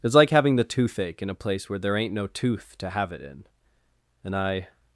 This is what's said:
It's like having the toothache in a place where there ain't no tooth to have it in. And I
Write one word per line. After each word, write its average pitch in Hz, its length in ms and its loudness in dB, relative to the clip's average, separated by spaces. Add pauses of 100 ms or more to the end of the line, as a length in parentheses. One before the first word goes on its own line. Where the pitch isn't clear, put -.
It's 120 120 -2
like 151 160 8
having 143 240 4
the 120 80 2
toothache 104 580 -2
in 98 80 -6
a 95 60 -8
place 98 340 -6
where 101 100 -6
there 101 180 -2
ain't 107 160 -4
no 101 140 -4
tooth - 520 -4
to 95 100 -8
have 95 220 -4
it 73 100 -12
in. 69 240 -18 (800)
And 95 120 -6
I 95 320 -2 (280)